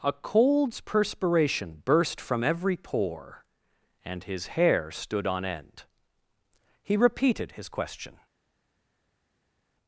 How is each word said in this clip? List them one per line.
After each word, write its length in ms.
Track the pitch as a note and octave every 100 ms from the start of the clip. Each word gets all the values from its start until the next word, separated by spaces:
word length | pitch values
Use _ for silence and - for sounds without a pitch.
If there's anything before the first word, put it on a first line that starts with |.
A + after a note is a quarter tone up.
A 80 | C#3+
colds 680 | - - G#3+ C4 C#4+ C#4 -
perspiration 1000 | - G#3+ G#3 - F3+ E3+ D3 - F2+ D#2
burst 340 | - D#3+ D#3+ -
from 240 | - A#2
every 320 | B2 E3+ F#3+
pore, 720 | F3+ - B2 F#2+ E2 - - _ _ _ _ _ _
and 200 | F2+ F#2
his 240 | - F#2 -
hair 420 | - F3 F#2+ D#2
stood 380 | - - G#2 F#2+
on 180 | F#2
end. 380 | F#2+ E2 C#2 - - _ _ _ _ _ _ _ _ _
He 160 | - G3+
repeated 560 | A#3+ - C4+ - F2+
his 160 | - F#2
question. 520 | - E2 - - - _ _ _ _ _ _ _ _ _ _ _ _ _ _ _ _